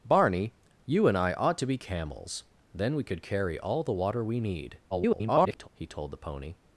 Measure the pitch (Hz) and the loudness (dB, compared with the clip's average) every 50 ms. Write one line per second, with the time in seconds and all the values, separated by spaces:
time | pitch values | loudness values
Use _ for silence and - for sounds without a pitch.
0 | _ 113 151 190 185 117 90 90 101 117 _ _ _ _ _ _ _ - 143 202 | _ 6 6 6 6 6 4 2 -2 -2 _ _ _ _ _ _ _ 0 2 4
1 | 220 135 101 92 90 90 - - 113 160 175 - 135 123 135 131 - - 95 85 | 6 6 6 4 2 2 2 2 0 0 0 0 -2 -2 -2 -4 -4 -6 -4 -4
2 | 80 73 65 50 50 - - - - _ _ _ _ _ - - 98 123 151 147 | -4 -6 -8 -12 -12 -12 -12 -12 -14 _ _ _ _ _ -6 -2 -2 -2 0 -2
3 | 123 - 95 85 - - 104 98 98 90 80 - - 95 120 156 156 - 107 92 | -4 -4 -6 -8 -6 -4 -2 -2 -2 -2 -4 -4 -4 -4 -2 -2 -2 -2 0 0
4 | 92 98 110 120 113 107 117 123 113 104 92 80 67 60 - - _ _ 95 90 | 0 0 0 -2 -2 -2 -2 -2 -2 -2 -2 -4 -6 -12 -14 -18 _ _ -2 0
5 | 87 240 - - 107 107 127 156 180 196 - - - - _ _ 82 - - - | 2 0 0 0 0 2 4 4 4 4 2 -8 -16 -20 _ _ -12 -10 -8 -8
6 | 73 71 76 - - 82 71 69 69 78 - _ _ _ _ | -8 -8 -10 -10 -10 -8 -8 -8 -10 -12 -14 _ _ _ _